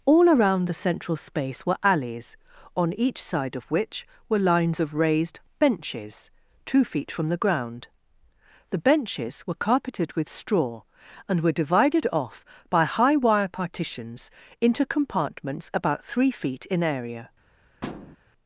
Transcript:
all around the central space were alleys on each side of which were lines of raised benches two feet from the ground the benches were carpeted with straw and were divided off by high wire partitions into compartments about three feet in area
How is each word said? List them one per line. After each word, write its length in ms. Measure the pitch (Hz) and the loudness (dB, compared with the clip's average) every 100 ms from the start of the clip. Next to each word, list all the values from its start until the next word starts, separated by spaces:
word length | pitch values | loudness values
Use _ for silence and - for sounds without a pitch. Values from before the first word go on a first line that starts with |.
all 260 | - 320 349 | 6 6 8
around 360 | 277 202 190 | 6 4 2
the 80 | 180 | 0
central 420 | 175 185 170 - | 0 -2 -2 -4
space 480 | 160 - - 135 127 | -6 -4 -6 -6 -6
were 140 | - 180 | -4 0
alleys 520 | 202 175 123 117 - - _ - - | 2 2 -2 -8 -12 -20 _ -20 -8
on 160 | - 170 | -4 -2
each 280 | - 254 - | 0 -2 -2
side 340 | - 156 135 | -4 -4 -2
of 140 | 127 - | -6 -2
which 380 | 160 220 - - _ _ | -2 -2 -10 -14 _ _
were 120 | 208 | 0
lines 420 | 185 170 170 165 | 4 4 2 0
of 140 | 151 | -2
raised 480 | 151 160 156 165 - _ _ | 2 2 2 0 -6 _ _
benches 680 | 294 214 - 120 107 - - _ _ _ | 2 2 -6 -10 -10 -14 -20 _ _ _
two 220 | - 269 254 | 0 2 2
feet 260 | 151 - | -2 -4
from 160 | - 156 | -4 -2
the 80 | 175 | 0
ground 520 | 202 156 120 120 - _ _ _ _ _ _ _ _ | 0 0 -2 -10 -16 _ _ _ _ _ _ _ _
the 80 | 170 | 0
benches 680 | 262 311 233 - 120 - - | 2 2 0 -6 -6 -8 -8
were 140 | 170 | -4
carpeted 540 | 208 254 - - 165 | 0 0 0 -6 -4
with 160 | - 151 | -2 -4
straw 540 | - - 190 127 113 _ _ - - - | -6 0 0 0 -6 _ _ -20 -20 -4
and 140 | 180 | 0
were 180 | 165 156 | 0 0
divided 480 | 143 180 277 330 - | 2 4 4 2 0
off 320 | 160 123 - _ - _ | -2 -4 -10 _ -20 _
by 160 | 175 151 | 2 2
high 320 | - 247 294 | 4 2 4
wire 320 | 240 208 190 | 2 2 0
partitions 800 | - 175 - 127 - 113 120 - - - - | -4 -8 -4 -6 -6 -12 -14 -16 -20 -20 0
into 240 | 240 233 277 | 0 2 0
compartments 840 | 302 285 190 147 - 147 151 - | 0 0 0 -2 -4 -8 -8 -6
about 280 | 180 165 143 | -2 0 -2
three 300 | - 247 269 | -4 0 0
feet 320 | - 143 127 - | 0 -6 -6 -4
in 140 | 175 | 0
area 480 | 170 135 120 117 117 _ _ _ _ _ - - - - _ _ | 0 -2 -6 -10 -14 _ _ _ _ _ -12 -12 -18 -20 _ _